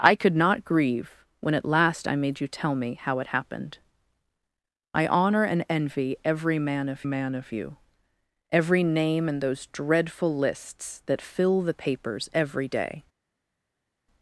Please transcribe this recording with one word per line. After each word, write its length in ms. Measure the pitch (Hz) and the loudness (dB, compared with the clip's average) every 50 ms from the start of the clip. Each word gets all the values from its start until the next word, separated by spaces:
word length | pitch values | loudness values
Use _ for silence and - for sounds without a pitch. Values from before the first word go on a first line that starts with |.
I 140 | - 160 185 | 8 6 6
could 200 | - - 196 165 | 6 4 4 6
not 300 | 160 165 180 202 - - | 6 4 4 4 2 0
grieve 600 | - 170 160 147 127 120 117 127 - - - _ _ _ _ | 0 2 2 4 2 0 -2 -4 -10 -16 -20 _ _ _ _
when 140 | - 151 151 | -2 0 0
at 100 | - - | 0 0
last 440 | 151 156 160 170 165 170 - - | 2 4 4 4 4 2 -2 -4
I 80 | - 143 | -2 -2
made 260 | 143 143 139 139 - | 0 0 -2 -2 -4
you 60 | 143 | -6
tell 280 | 139 - - - 151 139 | -6 -4 -2 -2 0 0
me 200 | 131 123 120 123 | 0 -2 -4 -6
how 240 | - - 143 131 127 | -6 -4 -2 -2 -2
it 80 | 139 | -2
happened. 500 | - - 127 123 _ - - - 151 - - _ _ _ _ _ _ _ _ _ _ _ _ _ _ _ _ _ _ _ _ _ _ - | -2 -4 -4 -4 _ -10 -10 -8 -10 -12 -18 _ _ _ _ _ _ _ _ _ _ _ _ _ _ _ _ _ _ _ _ _ _ 0
I 120 | 156 156 | 0 2
honor 380 | - - 175 185 202 208 214 214 | 2 4 4 4 4 2 2 2
and 200 | - - 170 - - | 2 0 -2 0 0
envy 480 | 165 156 151 143 - 143 131 131 131 - - | -2 0 0 -2 -2 -2 -2 -2 -4 -2 -2
every 340 | 156 160 156 160 165 160 156 | -2 -2 0 0 0 0 0
man 300 | 147 143 143 139 139 139 | 0 -2 -2 -2 -4 -4
of 160 | 135 - - | -6 -6 -4
man 320 | 139 139 135 135 131 131 | -4 -4 -2 -4 -4 -4
of 160 | 127 131 - | -6 -8 -8
you 260 | 117 107 87 69 71 _ _ _ _ _ _ _ _ _ _ _ _ _ _ _ | -8 -6 -6 -8 -10 _ _ _ _ _ _ _ _ _ _ _ _ _ _ _
every 320 | - 170 160 165 185 180 180 | 0 0 2 4 2 2 4
name 440 | 165 156 160 160 156 160 165 165 | 2 2 2 2 2 0 0 0
in 140 | 160 143 143 | -2 -2 -2
those 260 | 139 135 135 - - | -2 -2 -2 -4 -8
dreadful 680 | _ - - 143 147 160 165 165 165 - - 180 165 151 | _ -10 -8 0 2 2 2 2 -2 -4 -2 -2 -2 0
lists 680 | 139 139 117 - - - - - _ - - - - _ | 0 0 -2 -2 -6 -14 -18 -16 _ -14 -14 -14 -14 _
that 140 | - 135 - | -4 -4 -4
fill 400 | - - - - 185 185 190 190 | -4 -8 -2 0 2 2 2 2
the 120 | 180 170 151 | 0 -2 -4
papers 560 | - - 147 131 - - 117 107 - - - - | -2 -4 -4 -4 -2 -4 -8 -6 -6 -8 -4 -2
every 360 | 160 156 139 143 131 135 127 | -2 -2 0 -2 -6 -4 -2
day. 340 | - 113 87 - - 151 - _ _ _ _ _ _ _ _ _ _ _ _ _ _ _ _ _ _ _ _ _ _ _ | -2 -4 -4 -4 -8 -12 -16 _ _ _ _ _ _ _ _ _ _ _ _ _ _ _ _ _ _ _ _ _ _ _